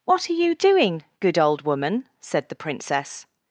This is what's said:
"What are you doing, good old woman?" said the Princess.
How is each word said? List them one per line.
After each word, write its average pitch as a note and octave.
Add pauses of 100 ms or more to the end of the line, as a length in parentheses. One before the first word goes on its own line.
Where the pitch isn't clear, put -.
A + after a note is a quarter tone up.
"What F4+
are E4+
you E4+
doing, D4 (160)
good F3
old D3+
woman?" D3 (100)
said -
the D3+
Princess. - (220)